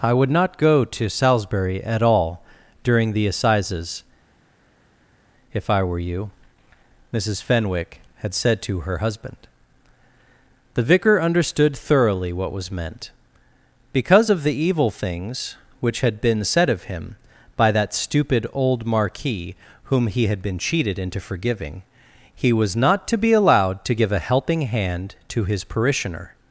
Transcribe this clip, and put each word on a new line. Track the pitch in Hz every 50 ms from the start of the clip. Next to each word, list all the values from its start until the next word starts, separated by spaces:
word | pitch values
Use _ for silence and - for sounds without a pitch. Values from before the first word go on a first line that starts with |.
| -
"I | 117 120
would | 123 135 131
not | 143 170 185 185 -
go | - 151 156 156 143 117
to | - - - 117 101
Salisbury | - - 135 131 127 113 104 - - 98 95 92 92 95 -
at | 110 113 110
all | 117 117 113 98 82 82 85 - - - - _ _ _ _ _ _
during | 123 120 113 113 110 101
the | 107 107
assizes, | 101 - - - 113 110 104 92 - 98 82 85 85 - - _ _ _ _ _ _ _ _ _ _ _ _ _ _ _ _ _ _ _ _ _ _ _ _ _ _ _ _ _ _ -
if | 107 - -
I | 107 98 95
were | 90 87 87
you," | 87 87 87 92 107 101 - _ - _ _ _ _ _ _ _ _ _ _ _ _ _
Missus | - 113 98 110 101 -
Fenwick | - - 127 117 110 98 92 87 85 _ - - - _ _ _
had | - 104 -
said | - - 123 113 - -
to | - 101 87
her | 71 95 90
husband. | 82 104 113 107 - - - - _ - _ _ _ _ _ _ _ _ _ _ _ _ _ _ _ _ _ _ _ _ _ _ _ _ _ _
The | -
Vicar | 117 123 175 185 - 220 214 180
understood | 165 170 170 175 156 - - - 147 151 139
thoroughly | - - - 151 139 123 107 98 92 92 87 87
what | 90 95 80
was | - 98 90 90
meant. | 92 90 82 80 - - - - _ _ _ _ _ _ _ _ _ _ _ _ _ _ _ _
Because | - 135 - - 180 214 226 214
of | 202 170
the | 139 151 127
evil | 127 156 180 180 160 139 110
things | - - - 92 87 85 92 107 127 - - - - - _ _ - _
which | - 120 117 -
had | - 120 107 107
been | - 117 113 107 104
said | - - 170 175 151
of | 113 87 -
him | - 95 82 87 87 104 _ _ _ _ - - - _
by | - 113 110
that | 104 107 104 - -
stupid | - - - - 147 143 - 135 117 110 - -
old | 139 131 131 131 117 113
Marquis | 113 113 110 104 95 - - - 143 113 90 85 90 90 _ - - - _ -
whom | - 135 127 120
he | 110 90 123 117
had | 101 107 95
been | 92 101 92
cheated | 87 - - 165 165 139 107 90
into | 95 92 92 - 98
forgiving, | - - 98 87 95 120 117 101 90 73 80 92 - _ _ _ _ _ _ - - _ _
he | - - 123 117
was | 110 110 98 87
not | 113 123 151 190 196 -
to | - 233
be | 208 208 226 226
allowed | 220 208 170 127 104 98 95 95 98 -
to | - 120
give | 110 113 95 104
a | 95
helping | - - 127 135 - - 165 165
hand | 147 113 117 113 98 90 90 87 95 95 - _ _
to | _ - 117 104
his | 87 104 95 -
parishioner! | _ - 113 113 135 143 - - 101 85 - - - - _ _ _